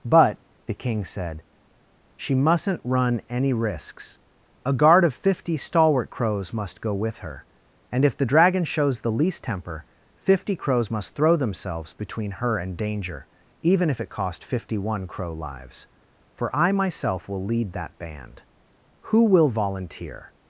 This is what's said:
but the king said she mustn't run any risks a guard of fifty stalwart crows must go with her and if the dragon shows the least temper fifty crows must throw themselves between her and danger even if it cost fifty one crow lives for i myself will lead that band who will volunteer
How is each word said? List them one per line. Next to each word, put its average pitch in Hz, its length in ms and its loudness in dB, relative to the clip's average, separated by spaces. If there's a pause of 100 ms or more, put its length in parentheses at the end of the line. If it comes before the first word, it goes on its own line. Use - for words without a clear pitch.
but 123 360 6 (280)
the - 80 -2
king 110 280 -2
said 85 400 -6 (720)
she - 200 -2
mustn't 165 480 2
run 123 440 0
any 127 260 0
risks - 680 -4 (460)
a 139 80 0
guard 156 300 6
of 151 100 2
fifty 175 440 -2
stalwart 156 520 2
crows 104 440 -2
must 107 280 -6
go 107 120 -2
with 107 260 -4
her 71 260 -12 (460)
and 131 140 2
if 139 100 2
the 139 100 0
dragon 175 380 4
shows 143 380 0
the 117 100 0
least 151 320 0
temper 85 420 -6 (300)
fifty 190 400 0
crows 123 340 0
must 107 260 -4
throw 160 200 4
themselves 95 580 -4
between 104 460 -6
her 120 180 0
and 90 200 -4
danger 98 500 -6 (340)
even 170 280 2
if 135 100 -2
it 113 100 -6
cost 92 360 -6
fifty 117 320 -4
one 98 300 -4
crow 87 260 -6
lives 67 540 -10 (440)
for - 240 -6
i 165 160 2
myself 175 560 -2
will 98 160 -4
lead 107 300 -2
that 90 240 -8
band 71 460 -14 (640)
who 233 200 4
will 180 240 6
volunteer 95 840 -6 (160)